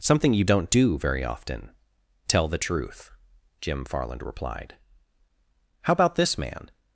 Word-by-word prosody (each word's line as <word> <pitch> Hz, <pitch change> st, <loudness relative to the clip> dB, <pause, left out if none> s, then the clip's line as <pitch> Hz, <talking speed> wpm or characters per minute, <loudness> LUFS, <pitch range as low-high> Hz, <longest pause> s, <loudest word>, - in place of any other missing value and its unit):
"Something 150 Hz, -3 st, +5 dB
you 100 Hz, -2 st, +3 dB
don't 100 Hz, -2 st, +2 dB
do 125 Hz, 0 st, +5 dB
very 65 Hz, -3 st, -2 dB
often 65 Hz, -, -8 dB, 0.6 s
tell 80 Hz, -, +4 dB
the 85 Hz, +2 st, -3 dB
truth," -, -, -5 dB, 0.5 s
Jim 70 Hz, -1 st, -5 dB
Farland 60 Hz, -2 st, -6 dB
replied. -, -, -9 dB, 1.1 s
"How 170 Hz, -, +4 dB
about 175 Hz, -1 st, +4 dB
this 170 Hz, -, +2 dB
man?" 70 Hz, -5 st, -9 dB
90 Hz, 140 wpm, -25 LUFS, -, 1.1 s, Something